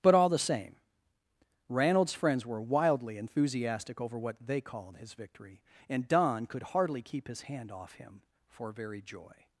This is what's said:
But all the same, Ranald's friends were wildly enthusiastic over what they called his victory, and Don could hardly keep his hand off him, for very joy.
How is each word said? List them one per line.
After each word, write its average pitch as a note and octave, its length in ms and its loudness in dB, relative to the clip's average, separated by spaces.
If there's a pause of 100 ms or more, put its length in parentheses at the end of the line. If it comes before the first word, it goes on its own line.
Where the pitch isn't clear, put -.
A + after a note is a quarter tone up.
But F#3 140 10
all F3+ 140 8
the E3 100 4
same, G2+ 380 -4 (920)
Ranald's E3 440 4
friends C3 320 0
were A#2 160 -6
wildly B2+ 560 2
enthusiastic A#2+ 840 -2
over A#2+ 180 -6
what A2+ 200 -4
they C3+ 220 -4
called F#2+ 360 -12
his A2 160 -16
victory, G2 480 -18 (260)
and B2+ 200 -2
Don C3+ 380 2
could - 180 -10
hardly E3 380 0
keep C3+ 260 -10
his A#2+ 160 -10
hand A#2+ 280 -10
off F#2 220 -14
him, G2+ 300 -18 (240)
for A2 240 -10
very G#2+ 300 -10
joy. F2+ 440 -18 (160)